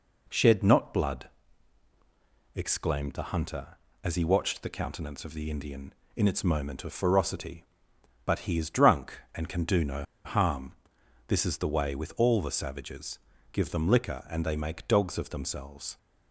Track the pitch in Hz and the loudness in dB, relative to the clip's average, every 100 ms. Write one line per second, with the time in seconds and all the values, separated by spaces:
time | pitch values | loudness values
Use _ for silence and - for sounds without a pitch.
0 | _ _ _ - 123 98 98 127 - 87 | _ _ _ 4 6 6 6 6 4 -2
1 | 71 65 - _ _ _ _ _ _ _ | 0 -4 -12 _ _ _ _ _ _ _
2 | _ _ _ _ _ 98 - - 82 71 | _ _ _ _ _ -6 -4 -2 0 0
3 | 73 - 76 90 76 73 69 - _ _ | -2 -4 -2 -2 -2 -6 -10 -20 _ _
4 | 90 87 82 95 - - - - 78 - | -2 0 4 2 2 -6 -8 -6 -6 -6
5 | 76 73 78 76 78 76 73 69 69 _ | -8 -8 -10 -6 -4 -4 -6 -10 -12 _
6 | _ - 101 87 90 76 71 67 80 - | _ 2 2 4 2 2 0 -6 -8 0
7 | 90 95 92 92 - 80 _ _ _ _ | 4 4 2 -6 -8 -12 _ _ _ _
8 | _ _ - 85 - 82 80 - 135 76 | _ _ -2 -2 0 -2 0 6 6 6
9 | 65 - - - 80 87 85 92 71 69 | -4 -16 -14 -8 -4 -2 2 2 0 -4
10 | 71 _ - 110 90 69 67 - _ _ | -10 _ -4 0 0 0 -8 -18 _ _
11 | _ _ - 98 92 78 80 76 71 69 | _ _ -4 -2 0 -2 0 0 -2 -4
12 | 78 - 123 117 73 - 71 69 67 67 | -6 2 4 4 0 -4 -6 -8 -12 -12
13 | - - _ _ _ - 85 85 82 120 | -12 -16 _ _ _ -2 0 0 4 4
14 | - 65 - 82 78 78 78 78 - 104 | 2 -8 -6 -4 -2 -2 -4 -6 2 2
15 | 95 - 78 73 67 73 69 71 - - | 4 -4 -6 -6 -6 -8 -10 -12 -14 -14
16 | _ _ _ | _ _ _